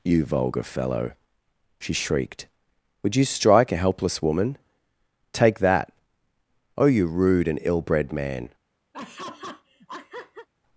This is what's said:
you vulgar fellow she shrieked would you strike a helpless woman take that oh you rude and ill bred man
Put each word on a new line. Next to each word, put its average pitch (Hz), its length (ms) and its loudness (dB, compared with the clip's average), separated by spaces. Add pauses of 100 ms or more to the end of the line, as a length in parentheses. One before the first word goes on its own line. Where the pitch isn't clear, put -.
you 85 220 2
vulgar 64 380 -2
fellow 62 500 -6 (680)
she - 140 -8
shrieked - 540 -4 (560)
would 104 120 -2
you 131 80 4
strike 113 480 4
a 87 60 -2
helpless 92 420 -2
woman 92 380 -2 (720)
take 113 280 4
that 92 320 2 (840)
oh 139 120 2
you 113 180 4
rude 87 420 2
and 78 140 -4
ill 85 200 0
bred 76 300 -2
man 67 380 -8 (2250)